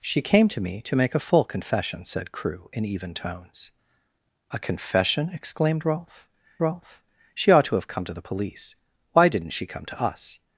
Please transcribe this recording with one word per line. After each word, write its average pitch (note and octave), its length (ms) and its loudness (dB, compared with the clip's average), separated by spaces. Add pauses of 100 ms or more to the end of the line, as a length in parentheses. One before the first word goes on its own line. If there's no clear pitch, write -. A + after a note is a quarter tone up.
"She - 200 -2
came G#3+ 280 6
to - 100 -4
me F#2 220 -6
to - 140 -4
make C3 180 2
a D3+ 60 0
full D#3+ 260 4
confession," - 600 -4
said - 260 -4
Crewe, - 420 -6
in A2 120 -2
even F#2+ 280 -6
tones. F2+ 580 -6 (800)
"A - 100 -8
confession!" - 720 -2
exclaimed D#3+ 560 -2
Rolfe D#3+ 420 -4 (340)
Rolfe. E3+ 400 -4 (340)
"She - 160 4
ought D3+ 140 8
to A2 100 -2
have F#2 120 -2
come - 180 -6
to E2+ 80 -8
the E2 80 -10
police. - 540 -4 (360)
Why E3+ 180 6
didn't E2 220 -2
she - 160 -4
come - 180 -12
to - 160 -8
us?" - 380 -4 (180)